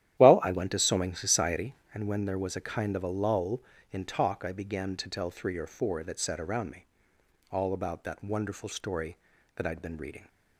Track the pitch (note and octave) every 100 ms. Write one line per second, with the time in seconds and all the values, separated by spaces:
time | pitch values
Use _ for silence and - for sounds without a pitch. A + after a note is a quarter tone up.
0 | _ _ B2+ F#3 F#2+ F2+ F#2 G2 - F#2+
1 | F2+ F2+ G2+ - E2+ E2 A2 - _ G#2+
2 | G#2 G#2 G2+ F#2+ F#2+ F#2+ - - G#2 G2
3 | F2+ F#2+ G#2 G#2 F2+ B2 - - - G2
4 | F#2 - A#2 G2 F2+ F#2+ G2 G2 F#2+ F#2
5 | F#2+ G2+ F2 - G2+ F2 D#2+ - A#2+ D#2+
6 | E2 - - D#2+ D#2+ A2+ F2+ - _ _
7 | _ _ _ _ _ F#2+ F#2+ F#2+ F2+ E2+
8 | - - G2+ G#2+ G#2 G2 G#2 - - F2
9 | D#2+ - _ _ _ - E2 E2 F2 D#2+
10 | C#2 - - _ _